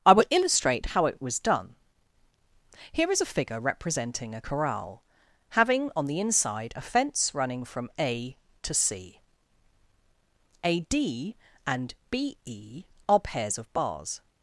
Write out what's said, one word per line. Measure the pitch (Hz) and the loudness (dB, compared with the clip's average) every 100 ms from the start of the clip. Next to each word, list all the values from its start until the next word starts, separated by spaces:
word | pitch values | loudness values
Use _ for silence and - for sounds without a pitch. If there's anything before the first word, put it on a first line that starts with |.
I | 185 | 10
will | 196 - | 10 8
illustrate | 349 370 - 135 123 - | 4 4 2 2 0 0
how | 190 | 2
it | 156 - | 2 0
was | 127 - | -6 -2
done. | 226 143 92 - _ _ _ _ _ _ _ _ _ - - | 2 2 0 -20 _ _ _ _ _ _ _ _ _ -20 -8
Here | - 339 | -2 0
is | 392 | 0
a | |
figure | - - 135 113 | 0 -2 -4 -2
representing | 127 - 170 147 117 - 117 | -4 -4 -4 -4 -4 -8 -10
a | 110 | -10
corral, | - 143 151 104 92 98 _ _ _ _ _ | -6 -2 -2 -4 -8 -14 _ _ _ _ _
having | - 233 262 285 | 0 2 2 0
on | - 143 | -2 -2
the | 156 | -2
inside | 220 214 117 107 117 | 0 0 0 -6 -8
a | 120 | -10
fence | - 247 285 - - | 0 0 0 -2 -2
running | 143 131 127 | -2 -2 -4
from | 123 127 123 - | -6 -8 -8 -4
A | 143 120 127 - _ _ | -2 -2 -8 -14 _ _
to | - | -4
C. | 151 - 95 92 - _ _ _ _ _ _ _ _ _ _ _ _ _ _ | -2 -2 -4 -12 -20 _ _ _ _ _ _ _ _ _ _ _ _ _ _
A | 175 170 | -2 -2
D | 165 285 247 117 185 - - _ - | 0 -2 0 -4 -8 -12 -20 _ -4
and | 127 127 - _ | -2 -4 -10 _
BE | 247 285 - - 101 107 131 - - - | -4 -4 -8 -12 -12 -12 -16 -16 -10 2
are | 202 | 2
pairs | - 127 104 110 | 2 -4 -4 -6
of | 110 | -6
bars. | 165 131 76 78 - _ _ | -4 -4 -4 -10 -14 _ _